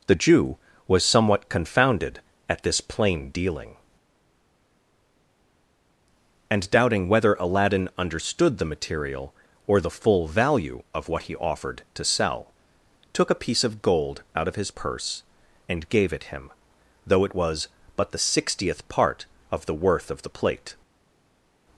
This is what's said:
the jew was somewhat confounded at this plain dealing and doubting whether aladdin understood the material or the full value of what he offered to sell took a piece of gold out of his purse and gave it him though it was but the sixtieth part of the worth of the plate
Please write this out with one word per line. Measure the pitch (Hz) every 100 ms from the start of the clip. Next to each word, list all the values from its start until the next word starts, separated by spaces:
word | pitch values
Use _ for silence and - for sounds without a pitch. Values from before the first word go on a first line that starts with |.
| -
the |
jew | 90 - 160 65 - _ _ -
was | 92
somewhat | - 120 107 101 -
confounded | 101 82 - 131 98 82 - _ _ -
at | 85
this | 87 -
plain | - - 107 82 67
dealing | 87 90 73 55 - _ _ _ _ _ _ _ _ _ _ _ _ _ _ _ _ _ _ _ _ _ _ _ _ _ _ _
and | 104 -
doubting | 117 123 107 90
whether | 110 107
aladdin | 101 90 98 101 98 92 -
understood | 90 80 - - 170 113
the |
material | 80 76 - 78 71 67 69 _ _ _ -
or | 101
the | 85
full | - 117 98 80
value | 80 135 139 71 64 -
of | 78 76
what | 80
he | -
offered | 80 85 73 - 62 -
to | -
sell | - - 101 60 - _ _ _ _ _ _
took | - 180
a | 175
piece | - 120
of | 123 107
gold | 107 85 71 71 -
out | 78 85
of | 104
his | 98
purse | - - 62 - - _ _ _ _ -
and | 87 80
gave | 110 92
it | 73
him | - 71 67 - _ _ _ _ -
though | 95 95
it | 95
was | 85 78 - _ - -
but | 90
the | -
sixtieth | - 151 - - 87 78 -
part | - 95 - - _ _
of | 85
the | -
worth | 80 92 80 -
of | 67
the | -
plate | - 98 - - - _ _ _ _ _ _ _ _ _